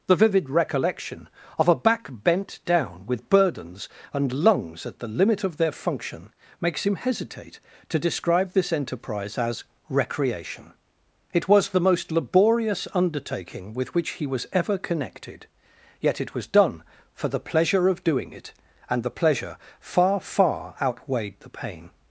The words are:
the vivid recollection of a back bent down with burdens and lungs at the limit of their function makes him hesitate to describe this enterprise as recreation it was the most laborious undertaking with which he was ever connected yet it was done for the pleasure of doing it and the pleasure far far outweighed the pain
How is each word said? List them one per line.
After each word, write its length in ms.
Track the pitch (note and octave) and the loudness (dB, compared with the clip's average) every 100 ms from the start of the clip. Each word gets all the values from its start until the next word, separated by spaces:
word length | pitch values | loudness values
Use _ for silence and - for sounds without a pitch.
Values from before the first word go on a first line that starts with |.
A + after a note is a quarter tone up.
| - | 2
the 80 | |
vivid 340 | E3+ G#3+ F#3+ C#3 | 4 6 4 2
recollection 800 | D3+ D#3+ C#3 C3 - - E2+ E2 - - - | 0 2 0 -2 -4 -12 -12 -14 -20 -12 0
of 80 | D#3 | 2
a 80 | |
back 340 | D3 A3 A3+ - | 4 2 0 -6
bent 480 | A#2 F3 F3+ G3 - | -2 0 0 -2 -10
down 400 | - F3 C3 F2 | 0 0 0 -8
with 240 | G2 B2 _ | -6 -6 _
burdens 580 | G3 F#3+ A#2+ E2+ G2 - - - | 4 4 0 -12 -14 -16 -18 -8
and 200 | C#3 C#3 | -2 -2
lungs 520 | C3 F#3 E3 E2+ E2 | 2 2 2 -2 -10
at 140 | A#2+ - | -12 -8
the 80 | A2+ | -6
limit 360 | A2+ G#3 A3 | 0 0 2
of 140 | G3 D3+ | -4 -2
their 140 | D#3+ | -4
function 640 | - - D#3 - E2 - _ _ _ | -2 -4 -4 -8 -12 -16 _ _ _
makes 260 | E3+ - | -4 -2
him 100 | G3+ | -2
hesitate 640 | G3+ B3+ - B2 A#2 - - _ - _ | -2 -4 -4 -6 -10 -14 -18 _ -20 _
to 100 | D#3 | -2
describe 520 | E3 - - E3+ F#3+ | 0 -2 2 2 2
this 220 | F#3+ - | -2 0
enterprise 640 | D#3 C3 B2 - G#2 G2+ - | -4 -4 -6 -6 -6 -4 -2
as 260 | A#2+ A#2+ - _ _ | -2 -4 -10 _ _
recreation 840 | C3+ - - C3+ F2+ E2+ - - _ _ _ _ _ _ | -2 0 -2 -2 -2 -8 -14 -16 _ _ _ _ _ _
it 140 | F3 - | -2 4
was 220 | G3+ F#3+ | 4 6
the 120 | F#3 | 2
most 300 | F3+ - - | 4 2 0
laborious 760 | D#3+ B2+ F#3 G#3+ A#3 A3 G3+ - | -2 2 4 4 2 0 -4 -2
undertaking 800 | F#3 F3+ C#3+ - A2 F2+ G2+ F#2+ | 0 0 -2 -6 -8 -6 -12 -8
with 200 | A#2 B2+ | -6 -2
which 180 | F3 E3 | -2 -4
he 160 | - C#3 | -6 -4
was 200 | C3 - | -4 0
ever 260 | F#3 E3+ F#3+ | -2 0 -4
connected 720 | - E3 A#2+ - - - - _ _ _ _ _ | -2 -4 -4 -8 -16 -16 -20 _ _ _ _ _
yet 180 | D3 - | -2 0
it 140 | C3+ | -4
was 140 | B2+ - | -6 2
done 360 | G3+ E3+ E2 - _ _ | 4 4 0 -16 _ _
for 160 | - C3+ | -6 -4
the 120 | B2+ | -4
pleasure 480 | - D#3 E3 F#3+ F#3 | 0 0 2 2 2
of 160 | F#3 | 2
doing 300 | E3 C3+ F2+ | 0 -2 -4
it 200 | - - _ _ _ - | -14 -16 _ _ _ -4
and 140 | B2 | -2
the 120 | A2+ | -2
pleasure 400 | - E3 C3 F2+ E2 - - | 0 0 0 -4 -14 -20 -20
far 400 | - - F#3 G3 | -2 2 2 2
far 560 | - - F3 E2+ F2 - | -2 4 4 2 -8 -2
outweighed 580 | C3+ A#2+ - B2+ G#2+ - | -2 -2 -4 -2 -2 -10
the 80 | - | -18
pain 420 | - A#2+ E2+ E2 _ _ | -10 -10 -10 -16 _ _